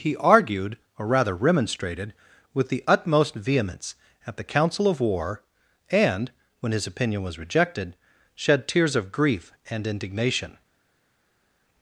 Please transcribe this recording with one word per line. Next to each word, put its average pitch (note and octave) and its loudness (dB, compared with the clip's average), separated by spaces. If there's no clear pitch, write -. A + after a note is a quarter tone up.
He D#3 -2
argued, A2+ 4
or G#2+ -8
rather A2+ 2
remonstrated, G#2 -2
with C3+ 0
the B2+ -4
utmost D#3 2
vehemence G#2+ -2
at A2+ -10
the - -10
council E3 0
of F3 0
war; G2 -2
and, C3 0
when A#2 -4
his G#2+ -2
opinion G#2+ -4
was F2+ -8
rejected, F#2+ -2
shed C#3 2
tears D#3+ 0
of G2 -2
grief C#3 -2
and A2 -6
indignation. G#2 -4